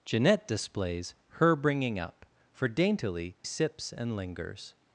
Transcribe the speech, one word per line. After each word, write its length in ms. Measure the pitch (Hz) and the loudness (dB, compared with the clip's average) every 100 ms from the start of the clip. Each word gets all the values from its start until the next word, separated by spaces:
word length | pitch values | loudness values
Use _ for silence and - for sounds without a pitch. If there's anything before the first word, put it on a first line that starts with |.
Jeanette 440 | - 113 143 208 - | 0 4 6 4 2
displays 640 | 107 - 104 92 87 87 - _ | -4 -4 -4 -2 -2 -8 -14 _
her 220 | - 165 | 4 4
bringing 440 | 156 143 143 127 101 | 6 2 2 -2 -2
up. 260 | 85 _ - _ _ | -6 _ -20 _ _
For 140 | - 127 | -2 -2
daintily 680 | 110 190 208 107 87 87 - | 2 2 2 -2 -4 -6 -8
sips 500 | - - 156 - - | -12 -2 -4 -4 -12
and 220 | 151 120 104 | -6 -4 -4
lingers. 580 | 92 85 85 98 - _ _ | -6 -8 -8 -10 -16 _ _